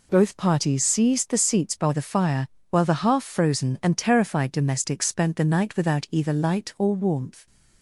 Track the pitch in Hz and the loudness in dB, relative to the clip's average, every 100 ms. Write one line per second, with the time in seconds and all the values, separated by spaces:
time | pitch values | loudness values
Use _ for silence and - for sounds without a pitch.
0 | _ 185 208 - 185 156 156 135 - - | _ 2 2 0 0 2 0 0 0 2
1 | 233 254 - 240 - 208 - - 156 151 | 2 0 -2 -2 0 0 -2 -2 -2 -2
2 | - 202 175 135 135 - _ 175 175 156 | -2 0 0 0 -4 -10 _ 0 2 2
3 | 208 269 - - 160 139 131 127 180 160 | 2 0 -2 0 0 0 -2 -2 -2 0
4 | - 240 208 160 135 156 139 131 - 143 | 2 2 2 -2 -2 0 -2 -2 -4 -4
5 | - - 165 160 156 160 208 - 170 147 | -4 -2 -2 0 2 2 0 -2 0 -2
6 | - 160 151 151 160 190 - - 202 196 | -2 -4 -2 -2 0 -2 -6 -4 -2 0
7 | 196 143 127 - _ _ _ _ | -2 -2 -6 -14 _ _ _ _